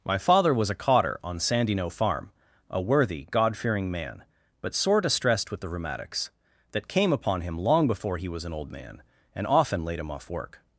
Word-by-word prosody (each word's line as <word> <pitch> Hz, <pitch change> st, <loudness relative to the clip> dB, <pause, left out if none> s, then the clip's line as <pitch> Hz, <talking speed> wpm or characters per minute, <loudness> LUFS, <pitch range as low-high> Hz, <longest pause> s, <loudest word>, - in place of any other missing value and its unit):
My 95 Hz, +1 st, 0 dB
father 180 Hz, -, +6 dB
was 110 Hz, -6 st, +1 dB
a -, -, -4 dB
cotter -, -, +3 dB
on 90 Hz, 0 st, -7 dB
Sandyknowe 100 Hz, -2 st, +1 dB
farm, 85 Hz, -, -2 dB, 0.4 s
a 95 Hz, -, -2 dB
worthy, 90 Hz, -, +1 dB
God 110 Hz, +1 st, +2 dB
fearing 105 Hz, -5 st, -2 dB
man, 85 Hz, -2 st, -7 dB, 0.4 s
but -, -, -7 dB
sore 205 Hz, +2 st, +4 dB
distressed 125 Hz, -, +2 dB
with -, -, -7 dB
the -, -, -7 dB
rheumatics, 85 Hz, -1 st, -5 dB, 0.4 s
that -, -, -4 dB
came 190 Hz, -2 st, +3 dB
upon 95 Hz, -10 st, 0 dB
him 85 Hz, -1 st, -6 dB
long 150 Hz, -, +4 dB
before 100 Hz, -6 st, -2 dB
he 90 Hz, +2 st, -6 dB
was 85 Hz, -1 st, -7 dB
an 85 Hz, -, -7 dB
old 75 Hz, -3 st, -8 dB
man, -, -, -14 dB, 0.3 s
and -, -, -4 dB
often 85 Hz, -, +3 dB
laid 85 Hz, 0 st, -5 dB
him 75 Hz, -2 st, -8 dB
off 70 Hz, -1 st, -10 dB
work. -, -, -9 dB
95 Hz, 200 wpm, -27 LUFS, 85-120 Hz, 0.4 s, father